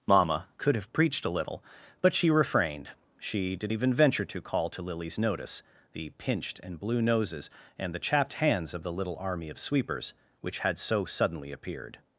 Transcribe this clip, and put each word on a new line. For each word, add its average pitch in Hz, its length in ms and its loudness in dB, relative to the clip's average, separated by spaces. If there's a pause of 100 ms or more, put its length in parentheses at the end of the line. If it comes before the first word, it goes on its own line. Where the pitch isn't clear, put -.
Mamma 87 400 6 (100)
could 143 180 2
have 104 180 -6
preached 156 320 2
a 95 40 0
little, 85 340 -2 (380)
but 180 120 4
she - 160 2
refrained. 104 600 2 (300)
She 95 360 -2
did 104 160 -4
even 120 220 2
venture 139 320 4
to - 160 -8
call 85 300 -2
to 92 120 -8
Lily's 85 340 -4
notice 92 460 0 (300)
the 78 180 -8
pinched - 500 -4
and 90 180 -10
blue 117 220 -2
noses 110 480 0 (300)
and 90 160 -4
the 85 40 -4
chapped 143 360 0
hands 98 400 0
of 85 80 -6
the 87 100 -4
little 90 240 -4
army 87 320 -4
of 71 80 -10
sweepers - 560 -2 (280)
which - 180 -6
had 92 180 0
so 104 280 0
suddenly 80 460 -2
appeared. 69 480 -10 (180)